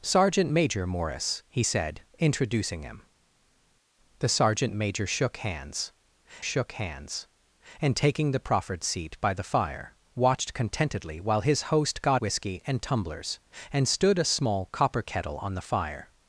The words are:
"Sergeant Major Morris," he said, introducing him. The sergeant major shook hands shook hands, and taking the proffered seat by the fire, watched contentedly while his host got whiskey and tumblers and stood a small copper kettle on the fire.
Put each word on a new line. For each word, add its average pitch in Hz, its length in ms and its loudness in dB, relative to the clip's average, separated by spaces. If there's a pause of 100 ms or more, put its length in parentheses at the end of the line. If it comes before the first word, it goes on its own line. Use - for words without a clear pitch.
"Sergeant 190 460 4
Major 143 380 2
Morris," 85 600 -2
he - 140 -2
said, 80 400 0 (200)
introducing 110 640 0
him. 110 200 -14 (1160)
The 123 100 2
sergeant 110 440 2
major 104 320 -2
shook - 320 -2
hands 78 540 -6 (500)
shook - 320 -2
hands, - 540 -8 (560)
and 139 140 2
taking 147 340 2
the 131 80 0
proffered 98 460 -2
seat 82 360 -6
by 98 140 2
the 92 80 -4
fire, 92 540 -2 (180)
watched 127 400 2
contentedly 101 680 -2
while 107 200 2
his 143 340 2
host 151 280 0
got 135 200 4
whiskey 98 460 -4
and 131 120 0
tumblers - 600 -4 (340)
and 139 140 4
stood 190 320 4
a 156 40 0
small 101 420 0
copper - 360 0
kettle 73 360 -6
on 98 180 -4
the 92 100 -6
fire. 78 460 -4 (160)